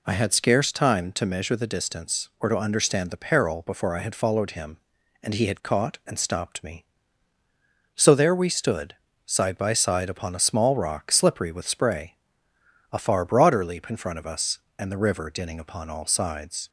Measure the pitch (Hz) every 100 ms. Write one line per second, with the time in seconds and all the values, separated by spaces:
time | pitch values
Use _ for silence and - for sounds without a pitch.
0 | - 95 107 - - 123 143 - 143 101
1 | 87 - 101 92 98 113 113 92 - 85
2 | 82 - - _ 107 107 104 107 - 101
3 | 90 - - 156 87 82 - - 98 87
4 | 101 - 117 110 98 85 76 78 _ _
5 | _ _ - 104 104 95 - 104 127 -
6 | - 104 - 87 87 - 82 82 _ _
7 | _ _ _ _ _ _ _ _ _ -
8 | - 139 156 180 180 - - 87 73 -
9 | _ _ - - 95 90 101 110 - 90
10 | 92 92 92 90 - 117 123 135 82 76
11 | - - 180 - 87 87 - - 127 82
12 | 76 _ _ _ _ _ _ _ _ 110
13 | - 95 87 113 165 120 87 87 - 113
14 | 92 82 80 78 - - _ - 95 98
15 | 104 92 78 - 85 80 78 90 80 78
16 | 78 - 92 76 76 - -